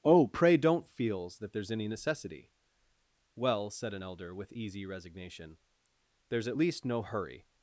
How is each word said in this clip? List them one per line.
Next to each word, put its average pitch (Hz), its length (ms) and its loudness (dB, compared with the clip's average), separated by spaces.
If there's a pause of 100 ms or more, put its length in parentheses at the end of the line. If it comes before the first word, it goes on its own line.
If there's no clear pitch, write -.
"Oh, 156 240 8
pray 170 300 6
don't 165 300 2
feels 98 520 -4
that 104 140 -12
there's 104 180 -4
any 110 160 -2
necessity." 104 640 -6 (840)
"Well," 113 340 0
said 107 240 -6
an 95 100 -8
elder, 90 320 -10
with 95 200 -10
easy 101 340 -8
resignation, 87 760 -12 (720)
"there's 117 200 -2
at 123 100 -4
least 160 280 0
no 120 180 0
hurry." 85 440 -8 (160)